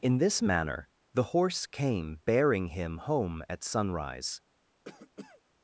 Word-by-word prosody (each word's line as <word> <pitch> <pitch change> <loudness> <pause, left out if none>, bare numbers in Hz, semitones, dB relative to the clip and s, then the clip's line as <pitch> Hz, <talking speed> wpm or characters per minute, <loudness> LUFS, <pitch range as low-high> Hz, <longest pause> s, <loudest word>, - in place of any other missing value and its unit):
In 125 0 +4
this 200 - +4
manner 80 - +1 0.2
the 125 - +2
horse 175 0 +2
came 90 - -3
bearing 115 -7 +4
him 85 -1 -6
home 90 - -2
at - - -7
sunrise. 75 - -2
100 Hz, 115 wpm, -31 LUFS, -, 0.2 s, In